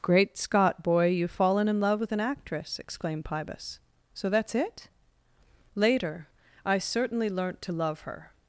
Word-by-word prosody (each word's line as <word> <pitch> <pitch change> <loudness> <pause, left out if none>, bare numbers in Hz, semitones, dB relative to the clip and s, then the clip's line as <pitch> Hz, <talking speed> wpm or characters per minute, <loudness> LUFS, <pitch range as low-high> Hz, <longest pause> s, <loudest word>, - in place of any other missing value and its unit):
"Great 185 +2 +5
Scott, 190 -4 +3
boy, 170 0 +4
you've 175 -1 +1
fallen 195 +3 +3
in 210 -1 +2
love 205 +1 +2
with 225 -1 -4
an 215 - 0
actress!" 250 +6 -4
exclaimed 155 -3 -6
Pybus. 155 -1 -7 0.4
"So 195 - -3
that's 220 +1 +1
it?" 325 - -2 0.9
"Later, 205 - +2 0.4
I 195 0 +3
certainly 230 +2 -1
learnt 185 -1 -4
to 180 - -5
love 160 -2 -2
her - - -12
195 Hz, 155 wpm, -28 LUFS, 175-215 Hz, 0.9 s, Great